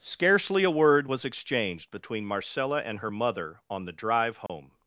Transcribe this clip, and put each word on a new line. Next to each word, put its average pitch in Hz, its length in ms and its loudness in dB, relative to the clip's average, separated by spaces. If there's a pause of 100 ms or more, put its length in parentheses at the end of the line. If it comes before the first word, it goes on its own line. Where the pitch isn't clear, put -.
Scarcely 190 600 2
a 185 80 4
word 147 360 6
was 135 200 -4
exchanged 107 640 -4
between 107 320 -8
Marcella 135 580 -4
and 107 180 -8
her 107 120 -6
mother 104 580 -4
on 95 160 -8
the 90 80 -10
drive 113 460 -2
home. 78 320 -12 (160)